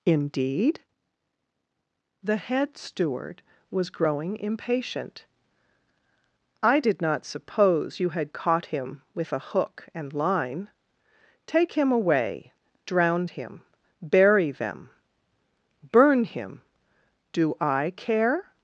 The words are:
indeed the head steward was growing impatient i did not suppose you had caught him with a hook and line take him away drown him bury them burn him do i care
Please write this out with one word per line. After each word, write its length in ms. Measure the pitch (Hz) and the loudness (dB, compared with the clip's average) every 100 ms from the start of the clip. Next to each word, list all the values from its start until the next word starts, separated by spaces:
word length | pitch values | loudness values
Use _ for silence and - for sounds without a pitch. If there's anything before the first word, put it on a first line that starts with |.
indeed 760 | - 156 143 143 131 139 254 330 _ _ _ _ _ _ _ _ _ _ _ _ _ _ | 2 2 0 -2 -2 0 -2 -2 _ _ _ _ _ _ _ _ _ _ _ _ _ _
the 140 | 190 214 | -2 -2
head 400 | - 254 277 - | -2 -2 -2 -6
steward 680 | - - 165 123 - 180 _ _ _ | -14 -2 -2 -2 -8 -14 _ _ _
was 200 | 190 180 | -4 -4
growing 460 | - 160 147 165 208 | 0 0 0 -4 -6
impatient 880 | 208 220 - 254 240 139 127 - _ _ _ _ _ _ _ _ _ _ _ _ _ _ | -4 -6 -2 -2 -2 -8 -10 -16 _ _ _ _ _ _ _ _ _ _ _ _ _ _
i 160 | 220 285 | 2 4
did 220 | 247 175 | 2 0
not 240 | 160 139 | -2 -2
suppose 760 | - - - - 196 165 - - | -6 -14 -8 4 4 4 -2 -4
you 100 | 180 | -4
had 240 | 160 151 | -2 -6
caught 340 | - 175 165 - | -4 0 0 0
him 340 | 147 127 147 _ | -6 -6 -10 _
with 180 | - 160 | -8 -4
a 80 | 135 | -6
hook 480 | - 196 - - - | -2 -2 -2 -8 -14
and 200 | 165 139 | -12 -8
line 560 | 147 160 185 123 143 202 _ _ _ _ _ _ _ | -4 -2 -2 -2 -8 -12 _ _ _ _ _ _ _
take 280 | - 320 339 | -2 0 0
him 180 | 302 269 | 0 2
away 600 | 240 180 143 107 78 - _ _ _ | 2 2 2 0 -6 -14 _ _ _
drown 420 | - 180 170 175 180 | -4 0 2 0 -4
him 360 | - 120 - _ _ _ _ | -8 -12 -14 _ _ _ _
bury 500 | 156 185 196 208 156 | 2 6 6 6 2
them 380 | 127 110 - - _ _ _ _ _ _ _ _ _ 143 | -2 -6 -6 -16 _ _ _ _ _ _ _ _ _ 2
burn 320 | 226 294 262 | 6 6 4
him 380 | 220 - 98 123 _ _ _ _ _ _ _ | 0 -6 -10 -14 _ _ _ _ _ _ _
do 240 | - 160 - | -2 0 0
i 340 | 151 135 156 185 | 0 0 -2 -6
care 540 | - 220 226 320 - _ | -2 0 2 0 -6 _